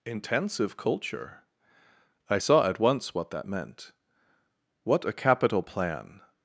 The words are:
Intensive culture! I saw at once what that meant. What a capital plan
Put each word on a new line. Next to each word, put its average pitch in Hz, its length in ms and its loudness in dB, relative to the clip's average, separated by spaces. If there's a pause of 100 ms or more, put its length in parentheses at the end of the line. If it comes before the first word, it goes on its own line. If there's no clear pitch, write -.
Intensive 117 720 -4
culture! - 640 -6 (840)
I 101 120 2
saw 135 320 4
at 92 100 -4
once 120 340 2
what 85 180 -4
that - 160 -8
meant. 92 480 -10 (920)
What 143 200 2
a 107 80 -2
capital 120 500 2
plan 82 600 -6 (220)